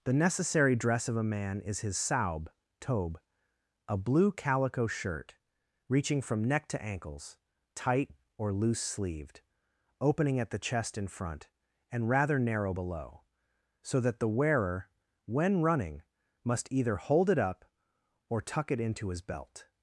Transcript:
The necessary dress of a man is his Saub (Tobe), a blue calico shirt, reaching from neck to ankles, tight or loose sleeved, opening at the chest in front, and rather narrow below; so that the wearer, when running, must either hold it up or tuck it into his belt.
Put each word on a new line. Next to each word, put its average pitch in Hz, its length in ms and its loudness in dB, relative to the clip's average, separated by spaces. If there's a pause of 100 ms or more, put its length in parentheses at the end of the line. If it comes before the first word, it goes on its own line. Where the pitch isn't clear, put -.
The 127 100 0
necessary 151 600 4
dress 117 320 0
of 117 80 0
a 113 80 2
man 104 380 -2
is 101 200 -6
his 101 140 -4
Saub 87 520 0 (320)
(Tobe), 90 400 -2 (680)
a 107 100 0
blue 143 340 4
calico 135 560 0
shirt, - 480 -6 (520)
reaching 139 360 0
from 107 200 0
neck 143 260 0
to - 120 -6
ankles, 85 560 -10 (380)
tight 131 340 0 (260)
or 104 160 -2
loose 113 300 2
sleeved, 80 600 -6 (580)
opening 139 400 2
at 113 100 -2
the - 80 -4
chest - 400 -4
in 101 100 -4
front, 85 420 -8 (420)
and 117 180 -2
rather 143 300 4
narrow 107 340 0
below; 90 520 -6 (600)
so - 160 0
that 120 220 0
the 113 80 2
wearer, 110 600 2 (360)
when 165 380 2
running, 104 420 0 (400)
must 120 260 -2
either 120 240 2
hold 165 340 4
it 175 100 4
up 92 260 -2 (640)
or 110 120 -2
tuck - 300 -4
it 127 80 0
into 110 300 -2
his 90 120 -4
belt. - 460 -12 (160)